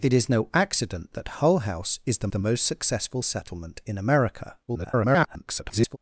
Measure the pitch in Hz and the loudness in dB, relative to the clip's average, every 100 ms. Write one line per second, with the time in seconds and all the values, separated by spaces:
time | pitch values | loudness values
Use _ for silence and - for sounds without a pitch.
0 | 139 123 120 120 110 165 196 - 107 87 | 4 4 4 0 2 0 2 -2 -4 -6
1 | - - - - 151 185 104 85 - - | -10 -12 -10 2 4 4 0 -4 -6 -6
2 | - 113 101 101 104 120 - - - 113 | -4 -2 -2 0 0 0 0 -2 -2 -4
3 | - 127 - 98 - 87 82 - - 98 | -4 -6 -4 -6 -8 -12 -12 -12 -8 -4
4 | 104 147 117 - - - - 120 87 123 | 2 4 4 -2 -14 -14 -8 -6 0 2
5 | 110 139 156 82 - - - 107 117 - | 4 4 2 -4 -10 -10 -4 0 0 0